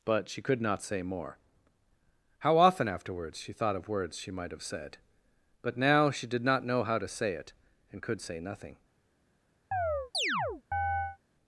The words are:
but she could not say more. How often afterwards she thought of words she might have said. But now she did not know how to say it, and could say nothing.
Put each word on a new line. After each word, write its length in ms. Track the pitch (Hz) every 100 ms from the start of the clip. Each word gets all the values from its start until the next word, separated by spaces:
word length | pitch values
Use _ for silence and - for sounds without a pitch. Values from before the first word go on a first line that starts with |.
but 240 | - 110 92
she 120 | -
could 200 | 104 127
not 220 | 113 98
say 200 | - 101
more. 340 | 90 92 71 - _ _ _ _ _ _ _ _ _ _
How 180 | 147 160
often 300 | 180 180 113
afterwards 520 | 87 - 90 80 -
she 140 | -
thought 220 | 101 110
of 140 | 95 98
words 280 | 104 87 -
she 140 | -
might 200 | 92 87
have 120 | 82
said. 340 | - 90 69 - _ _ _ _ _ _
But 160 | 123 120
now 320 | 135 147 147
she 160 | 131
did 180 | 117 120
not 220 | 123 135
know 180 | 120 123
how 140 | 110 113
to 100 | 98
say 260 | - 104
it, 200 | 80 - _ _ _ _
and 120 | 101
could 200 | - 104
say 180 | - 82
nothing. 400 | 90 101 80 67 _ _ _ _ _ _ _ _ _ 762 659 587 508 - - 1077 659 339 _ - - - 784 784 _ _